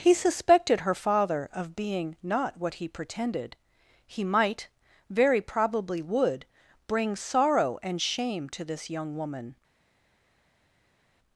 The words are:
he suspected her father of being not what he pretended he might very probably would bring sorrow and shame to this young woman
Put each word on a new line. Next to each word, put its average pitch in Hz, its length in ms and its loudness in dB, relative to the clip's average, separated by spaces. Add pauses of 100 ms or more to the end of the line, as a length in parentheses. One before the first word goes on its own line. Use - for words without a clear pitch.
he 349 140 8
suspected - 640 4
her 180 160 0
father 196 580 0
of 170 220 -8
being 190 480 -4
not 214 340 -4
what 175 160 -4
he 170 140 -8
pretended 175 680 -6 (520)
he - 160 -6
might 202 440 0 (440)
very 233 300 4
probably 214 600 -2
would 160 460 0 (400)
bring 220 280 -2
sorrow 254 680 2
and 180 180 -4
shame 208 480 -4
to - 160 -10
this 156 240 -8
young 156 260 -6
woman 139 420 -8 (1800)